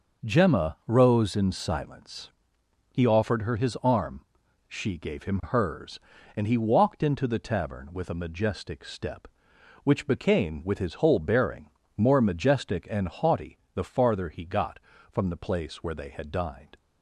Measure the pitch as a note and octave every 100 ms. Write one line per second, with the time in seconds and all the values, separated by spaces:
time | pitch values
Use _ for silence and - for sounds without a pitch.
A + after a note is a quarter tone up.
0 | _ _ A2+ C3 F#3 A2 D#2 - - A#2
1 | B2+ A#2+ G#2+ G#2+ F#2+ - - D#2+ - -
2 | - - - _ _ _ _ _ _ -
3 | B2 A2 G#2+ A#2 G#2+ A2 B2+ - B2+ A#2
4 | D2 C2+ _ _ _ _ _ - G#2+ E2
5 | D#2+ D2 - G2 - B2 F#2 C#2+ - -
6 | _ - - - G#2 A#2+ A2 C3+ G#3 -
7 | D3+ C3+ B2+ A2 - G#2+ D2+ C2 C#2 F2+
8 | F2+ E2+ E2+ E2 G#2+ F#2 - D#2+ - -
9 | F2+ - - _ _ _ - - - C#3+
10 | - A#2+ F#3 G3+ F2 D#2 F2 G2+ F2+ -
11 | D#3+ A#2 D#2+ A#2 A2+ - - _ _ -
12 | A2+ C#3 G#2+ E2+ C3 C#3 - F2+ - G#2+
13 | F#2 - D#3+ C#3 C2+ _ _ - F2 -
14 | B2 G2+ E2+ - E2+ G#2 F2 - _ -
15 | _ - F#2+ E2+ - F#2 D2+ - E2+ D2+
16 | C#2+ - D2+ F2+ E2+ D2+ D#2 - _ _